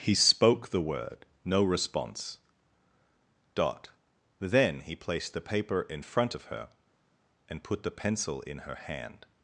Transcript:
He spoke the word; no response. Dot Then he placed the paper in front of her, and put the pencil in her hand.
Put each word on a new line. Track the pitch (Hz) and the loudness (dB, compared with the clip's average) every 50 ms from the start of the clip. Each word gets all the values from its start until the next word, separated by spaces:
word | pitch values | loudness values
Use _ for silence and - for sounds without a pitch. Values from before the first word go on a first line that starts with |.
He | - 107 101 | 2 2 4
spoke | - - - - - 107 113 123 120 - - | 6 6 6 6 8 8 6 6 6 0 -2
the | - 92 | -2 0
word; | 80 76 73 62 58 - - _ - _ _ _ _ | 0 0 -2 -4 -6 -8 -10 _ -20 _ _ _ _
no | 90 95 98 101 | 2 4 4 4
response. | 92 90 82 - - - 78 62 57 52 - - - - - _ _ _ _ _ _ _ _ _ _ _ _ _ _ _ _ _ _ _ _ _ _ _ | 4 2 0 0 -2 -2 -4 -4 -4 -10 -12 -12 -12 -14 -16 _ _ _ _ _ _ _ _ _ _ _ _ _ _ _ _ _ _ _ _ _ _ _
Dot | 92 85 67 58 - - - _ _ _ _ _ _ _ _ _ _ | 0 0 0 0 -4 -16 -20 _ _ _ _ _ _ _ _ _ _
Then | 98 92 104 131 131 92 73 69 | -4 2 4 4 4 4 0 -4
he | 69 80 80 | -8 -10 -12
placed | - - - 85 82 - - - | -8 -4 -4 -4 -2 -4 -4 -8
the | 85 - | -8 -6
paper | - 107 107 104 - 98 92 - | -2 -2 -2 -2 0 -2 -2 -2
in | - 80 73 | -4 -8 -10
front | 71 - - 120 120 120 - | -10 -2 0 0 0 0 -2
of | 71 - | -10 -10
her, | - - 55 - - _ _ _ _ _ _ _ _ _ _ _ _ _ _ _ _ | -10 -10 -10 -10 -14 _ _ _ _ _ _ _ _ _ _ _ _ _ _ _ _
and | 82 78 | -12 -10
put | - - 104 85 - | -4 -4 -6 -4 -4
the | 85 | -8
pencil | - - - 107 107 104 - - 71 65 - | -6 -2 -2 -2 -2 0 -2 -4 -6 -6 -8
in | - 71 67 | -10 -12 -10
her | - 71 67 | -10 -10 -12
hand. | - - - 78 67 60 53 - - - _ _ _ | -10 -8 -10 -8 -8 -8 -12 -14 -18 -20 _ _ _